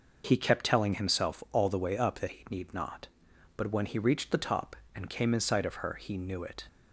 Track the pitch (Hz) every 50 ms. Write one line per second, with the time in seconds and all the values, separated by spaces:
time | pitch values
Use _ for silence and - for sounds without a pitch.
0 | _ - _ - - - 135 123 - - 120 - - - - 117 107 101 95 -
1 | 101 92 - - 98 80 76 - - - - 110 101 98 98 95 90 87 95 117
2 | 123 104 - - - - - - - - 107 92 90 - - 90 76 65 - -
3 | - - _ _ - - - - - - _ - 101 104 107 104 104 - - 113
4 | 104 123 147 - - - - 165 - - - - - - - - - - - -
5 | 92 - - - 120 117 117 113 - - 117 101 90 90 - - - 85 - -
6 | - - 104 92 92 92 95 90 85 - - - - - _ _ - _